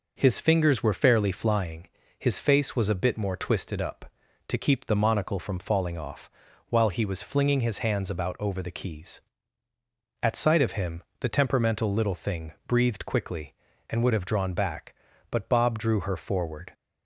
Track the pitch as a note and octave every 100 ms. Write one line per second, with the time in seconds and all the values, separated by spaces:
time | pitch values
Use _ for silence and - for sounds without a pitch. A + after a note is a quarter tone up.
0 | _ - C3 - - E3 D#3 C3 A2+ G2
1 | C3+ A#2 G#2 - A2+ G#2 F2 D#2+ - _
2 | _ _ B2 - - C#3+ C#3 - G#2 F#2+
3 | B2 A2 G2+ F#2 - G#2+ - F#2+ F2 -
4 | - _ _ _ - A2 - C3+ - G#2
5 | G#2+ G#2+ F#2+ G2 - F#2 - G2+ F2+ E2+
6 | C#2+ C#2+ - _ - _ _ A#2 A2 F#2
7 | G2+ F#2+ - C#3+ C#3+ C#3 A#2 G#2 A2+ G2+
8 | F#2+ F2+ F2+ - G#2 F#2 F2 - F#2+ D#2
9 | D#2+ - _ _ _ _ _ _ _ _
10 | _ _ A#2 - D3+ E3 A#2 - F2 E2
11 | - _ B2 - C3+ C3 A2+ G#2+ A2 G2+
12 | G#2 F2+ - E2+ D#2+ - - A#2+ B2 A2
13 | - B2 - E2+ D2 _ _ _ - A2+
14 | B2 A2 F#2 G#2 F#2+ F2+ F#2+ D#2 - _
15 | _ _ _ A#2 - A#2+ A#2+ A2+ A2+ A2
16 | F#2+ F#2 - F#2+ E2 D#2 E2+ _ _ _